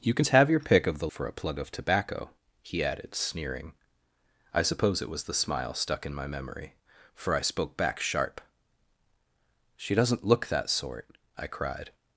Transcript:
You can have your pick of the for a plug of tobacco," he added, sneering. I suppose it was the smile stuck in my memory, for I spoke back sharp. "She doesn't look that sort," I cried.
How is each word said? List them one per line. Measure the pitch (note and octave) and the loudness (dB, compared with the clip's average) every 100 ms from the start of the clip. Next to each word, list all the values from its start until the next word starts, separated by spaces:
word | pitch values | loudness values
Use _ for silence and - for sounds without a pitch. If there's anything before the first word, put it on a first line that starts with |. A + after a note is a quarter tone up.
You | A#2 | 2
can | A2+ | 2
have | C#3+ C3 C#3+ | 6 8 8
your | D#3 | 4
pick | - F#2+ - | 6 6 6
of | D#2 | -2
the | D#2 | -6
for | - - | -4 -8
a | |
plug | - E2 D2 | -4 -6 -4
of | C#2 | -6
tobacco," | - - F#2+ - - - _ _ _ | -4 2 2 0 -8 -8 _ _ _
he | - E2+ | -6 -2
added, | C#2+ - - | -2 -2 -8
sneering. | - - E2+ C#2+ B1+ E2 - _ _ _ _ _ _ _ | -6 -6 -4 -6 -6 -10 -18 _ _ _ _ _ _ _
I | - | 0
suppose | E2+ - G#2 F2+ | 0 2 2 2
it | - | -4
was | D2+ | -8
the | - | -4
smile | - - D2 B1 | -2 -2 -2 -4
stuck | - - D2+ D2 | -6 -4 -4 -4
in | |
my | C#2 C#2+ | -6 -6
memory, | C#2+ C#2 - D2+ _ _ - - | -6 -8 -10 -12 _ _ -20 -20
for | - - D#2 | -6 -2 0
I | |
spoke | - - D#2 - | 0 -2 -4 -2
back | E2 - | -2 -2
sharp. | - - C2+ - - _ _ _ _ _ _ _ _ _ _ _ _ _ | -2 0 -2 -6 -20 _ _ _ _ _ _ _ _ _ _ _ _ _
"She | - | 0
doesn't | G2+ A#2+ A#2+ | 4 4 2
look | G2 A#2 - | 4 4 4
that | D2 - | -2 0
sort," | - C2+ A#1 - - _ - | -4 -4 -10 -14 -20 _ -12
I | - | -10
cried. | - C#2 C2+ - _ _ | -6 -6 -6 -12 _ _